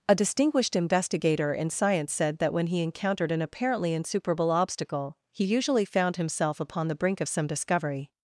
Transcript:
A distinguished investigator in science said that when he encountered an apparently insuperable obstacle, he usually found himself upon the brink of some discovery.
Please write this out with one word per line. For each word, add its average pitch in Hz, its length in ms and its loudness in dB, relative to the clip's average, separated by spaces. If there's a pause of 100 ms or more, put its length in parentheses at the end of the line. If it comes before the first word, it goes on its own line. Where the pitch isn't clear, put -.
A 202 60 8
distinguished 262 600 2
investigator 160 760 2
in 160 160 -2
science 180 420 0
said 156 280 -2
that 165 140 2
when 170 140 0
he 175 140 0
encountered 170 500 -2
an 160 100 0
apparently 180 520 -2
insuperable 170 580 0
obstacle, 156 680 -2 (140)
he - 140 -2
usually 233 400 2
found 180 320 0
himself 160 420 -2
upon 160 280 -4
the 160 80 -2
brink 185 260 0
of - 80 -2
some 156 180 -2
discovery. 147 640 -2 (180)